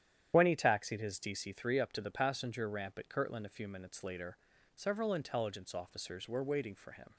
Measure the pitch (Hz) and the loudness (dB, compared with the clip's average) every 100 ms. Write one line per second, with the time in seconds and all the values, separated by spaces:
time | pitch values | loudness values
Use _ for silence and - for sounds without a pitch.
0 | _ _ _ 165 175 156 127 107 - 107 | _ _ _ 8 8 6 6 4 2 -4
1 | 107 98 107 98 101 - 120 131 117 - | -4 -4 -4 -4 -6 -4 2 2 2 -2
2 | 98 - 135 131 127 113 110 104 98 - | -6 0 0 0 -6 -4 -2 -2 -4 -8
3 | - - 139 117 101 - 104 95 92 - | -4 -2 -2 -4 -8 -8 -8 -8 -10 -8
4 | 98 90 87 - _ _ _ - 196 208 | -6 -4 -6 -10 _ _ _ -6 -4 0
5 | 226 180 127 123 110 98 92 90 90 - | 0 0 0 0 0 -4 -6 -8 -6 -10
6 | - 90 98 123 135 147 117 98 - - | -8 -8 -4 -2 0 0 -2 -10 -14 -16
7 | - | -18